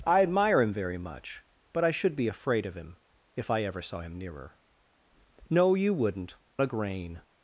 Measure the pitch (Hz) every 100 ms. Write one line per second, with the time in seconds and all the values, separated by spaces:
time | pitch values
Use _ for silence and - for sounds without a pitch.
0 | - 185 185 190 214 175 113 101 92 90
1 | 85 69 - - _ _ _ 165 165 160
2 | 190 147 113 98 - 113 101 90 82 87
3 | _ _ _ - 117 110 104 92 - 90
4 | 85 87 92 73 65 _ _ _ _ _
5 | _ _ _ _ - 165 185 190 202 180
6 | 110 95 90 - _ - 135 113 101 95
7 | 85 85 _ _